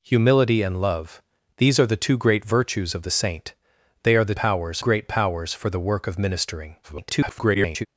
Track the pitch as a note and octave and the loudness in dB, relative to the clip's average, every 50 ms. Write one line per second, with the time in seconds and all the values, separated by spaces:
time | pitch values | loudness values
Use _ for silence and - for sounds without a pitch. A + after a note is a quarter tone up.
0 | _ - B2+ A#2 A2+ B2 C3+ C3+ C3 A#2 A#2 A2 G2+ F#2+ F#2 F2+ F#2+ G2+ E2+ E2 | _ 0 2 4 6 6 6 4 4 4 2 0 0 -2 -2 -2 -2 -2 -2 -2
1 | E2 E2 - - _ _ _ _ _ _ _ - B2 C#3 C3 D3 C3 G#2+ A2 - | -6 -12 -18 -20 _ _ _ _ _ _ _ 2 4 4 6 4 4 2 2 -2
2 | - - C3+ A#2+ - A#2 G#2+ G#2 - G#2+ A2 A#2+ B2 - - G#2+ F#2 E2 - F2+ | 0 -2 -2 2 2 2 2 2 0 0 0 0 0 0 -4 -4 -4 -4 -6 -6
3 | E2 F2+ - - - G2+ E2+ D2 _ - _ _ _ _ _ _ _ _ _ _ | -6 -4 -4 -2 -2 -4 -6 -8 _ -18 _ _ _ _ _ _ _ _ _ _
4 | - A#2 A#2 A2+ A2 G2 G#2 - - A2 G2 F2+ E2+ E2 E2+ - - A#2+ A2 G#2+ | 2 4 4 4 4 2 -2 -2 0 0 0 -2 -4 -6 -8 -4 -2 0 -2 -2
5 | - - - A2+ G#2 F#2+ F2 E2 E2+ E2 - - - G#2 F2+ F#2 F2 G2 G#2 G2 | -2 -4 -2 0 0 0 -2 -4 -6 -8 -10 -6 -6 -4 -4 -2 -2 -2 -2 -2
6 | - - F2 F2+ G2+ F#2+ F#2 E2+ - - - D#2 D#2 D#2 D#2+ _ _ - D2+ D2 | -4 -6 -4 -2 -2 -2 -2 -4 -6 -6 -8 -12 -14 -16 -18 _ _ -16 -16 -16
7 | - - - - C#3+ - - - - A2 G2 G2 G2 E2+ D#2+ - A2+ _ _ | -10 -4 -2 -2 -2 -2 -4 -2 0 0 2 2 0 -2 -2 -8 -10 _ _